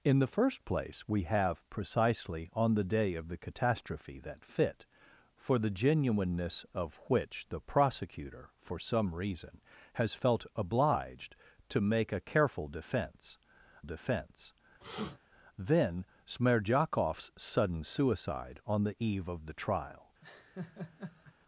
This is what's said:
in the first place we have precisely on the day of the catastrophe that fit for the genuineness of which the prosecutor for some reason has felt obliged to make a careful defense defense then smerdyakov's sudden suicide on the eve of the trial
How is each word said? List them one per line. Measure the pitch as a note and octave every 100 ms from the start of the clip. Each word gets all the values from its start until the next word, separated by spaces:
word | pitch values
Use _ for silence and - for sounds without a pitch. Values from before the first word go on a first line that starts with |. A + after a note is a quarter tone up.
in | D3 C3+
the | C3
first | - C4 -
place | - E2+ C2+ - -
we | G#2+
have | D#2+ G#2+ F#2 E2+ _
precisely | - G2 A#2 A2+ A#2 - E2 E2
on | A2+ A2+
the | G#2+
day | F#2 A2 G#2
of | E2+ E2
the | F2
catastrophe | - - A#2+ A#2 - D#2 - C3+
that | - -
fit | - - D3+ - - _ - - _ _
for | - B2+
the | G#2+
genuineness | F#2+ C3 D#3 C3+ G#2 F#2 F2 E2+ - -
of | - E2+ -
which | - A#2+ D#2 - -
the | E2
prosecutor | - C#3+ C#3 - - - - B2+ - _
for | - -
some | - A2+ G#2
reason | E2 G2+ F2 - - _ - -
has | - A2+
felt | - B2+ A2+ -
obliged | - F2+ A#2 D3+ F#2 C2 B1+ - - - _ _
to | A#2
make | G2+ A2+ A2
a | F#2+
careful | - D3+ C#3+ - D2+
defense | D#2+ - B2 E2+ - - - _ - - -
defense | C#2 - - A#2 - - - _ _ - - - G#3+ - _ _ - -
then | G2 E3 A2+ E2+ - _
smerdyakov's | - - B2 A#2+ G2+ C3 D#3+ - E2+ D#2+ - -
sudden | - - G2+ E2
suicide | D2 - C3+ G#2 - C#2 B1+ C2+ -
on | G#2
the | G#2 G2+
eve | A2+ G2 F2
of | E2+
the | D#2
trial | - - F#2 C#2+ - - _ - - - F#3+ E3 - E3 - G3 - - _